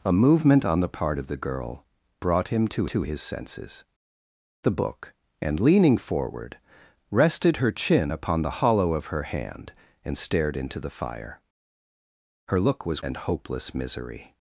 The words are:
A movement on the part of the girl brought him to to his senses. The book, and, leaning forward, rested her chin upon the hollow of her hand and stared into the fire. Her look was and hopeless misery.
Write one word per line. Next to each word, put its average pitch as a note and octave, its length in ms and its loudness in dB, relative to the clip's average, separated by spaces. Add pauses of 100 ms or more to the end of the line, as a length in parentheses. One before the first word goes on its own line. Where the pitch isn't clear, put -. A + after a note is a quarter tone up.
A G2 80 2
movement C#3 540 6
on E2+ 140 2
the F2+ 100 0
part D2+ 300 -4
of C2+ 80 -8
the C#2+ 100 -6
girl C2 480 -8 (340)
brought F2+ 280 0
him A2+ 220 0
to F#2 180 -2
to E2+ 180 -2
his D2 180 -6
senses. - 640 -12 (800)
The B2+ 60 4
book, - 420 -6 (280)
and, D2+ 200 -2
leaning D#3+ 380 6
forward, A#1+ 580 -6 (540)
rested D#3+ 480 4
her A#2+ 120 2
chin F2+ 420 2
upon D#2+ 320 0
the D2 200 -2
hollow G2+ 320 4
of D2+ 120 -4
her D2+ 180 -4
hand - 480 -8 (320)
and C#2+ 120 -4
stared D2+ 400 0
into C2+ 220 -6
the C#2+ 120 -8
fire. A1+ 500 -10 (1080)
Her F#2 120 2
look B2+ 260 0
was D#2+ 160 -2
and C2+ 140 -6
hopeless - 580 -6
misery. B1 600 -8 (140)